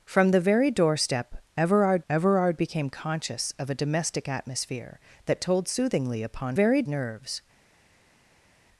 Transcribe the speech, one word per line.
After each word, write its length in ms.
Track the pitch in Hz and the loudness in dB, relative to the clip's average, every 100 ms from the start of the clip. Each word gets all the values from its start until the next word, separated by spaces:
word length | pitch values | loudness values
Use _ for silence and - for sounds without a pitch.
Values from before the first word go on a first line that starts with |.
From 260 | - 196 190 | 0 4 6
the 100 | 185 | 4
very 300 | 175 214 285 | 4 4 2
doorstep 680 | 220 165 156 - 127 - - _ | 4 2 2 -2 -2 -4 -14 _
Everard 480 | - 170 208 196 185 - | -2 2 4 4 2 0
Everard 500 | 156 185 196 180 165 | 0 2 4 2 0
became 320 | 165 165 139 | -2 -2 -4
conscious 640 | - 156 160 - 113 - - | -6 -6 -6 -6 -8 -8 -6
of 100 | 135 | -6
a 60 | 135 | -2
domestic 520 | 147 156 156 151 143 | -2 0 -2 -6 -6
atmosphere 720 | 131 - 127 - 127 113 - _ - - | -8 -6 -8 -8 -10 -10 -20 _ -12 -4
that 160 | 139 | -2
told 260 | - 185 180 | 0 0 0
soothingly 560 | - 254 175 127 113 | -2 0 0 0 -4
upon 340 | 113 - 127 | -6 -6 -4
very 300 | 127 208 277 233 | 2 2 2 0
nerves. 540 | 147 120 107 - - _ _ _ _ _ _ _ _ _ _ _ _ _ | -4 -6 -10 -12 -12 _ _ _ _ _ _ _ _ _ _ _ _ _